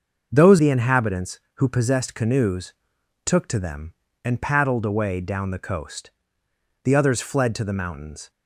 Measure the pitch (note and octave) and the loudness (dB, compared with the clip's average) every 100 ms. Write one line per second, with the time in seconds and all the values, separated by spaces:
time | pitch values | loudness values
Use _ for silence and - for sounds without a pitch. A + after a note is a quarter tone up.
0 | _ _ _ B2 F3+ F#3+ D3 B2+ A#2 C3 | _ _ _ 6 8 8 6 2 2 0
1 | G#2+ F#2 F2+ - _ - C3+ B2+ A2+ C3 | 0 -4 -6 -12 _ -2 0 0 0 0
2 | - - A2+ C#3 G#2+ F2+ - _ _ _ | -2 -4 0 2 0 -2 -8 _ _ _
3 | _ _ - F3 - A2+ F2+ D2 E2 _ | _ _ 0 0 0 -4 -4 -8 -14 _
4 | _ _ B2 A#2+ - C#3+ C3+ B2 G#2 G#2 | _ _ -6 -4 0 0 2 0 -2 -2
5 | G#2 F#2 F2+ G2 G2 F#2 - F2 C#2+ - | -2 -4 -4 -6 -4 -8 -6 -8 -8 -16
6 | - _ _ _ _ _ _ _ C3 C#3 | -16 _ _ _ _ _ _ _ 0 2
7 | C#3 A#2+ - C#3 B2 G2+ G#2 G2 F2 C#2+ | 2 -2 -2 -2 -2 -2 -4 -4 -6 -10
8 | D2+ D2 - _ | -14 -16 -20 _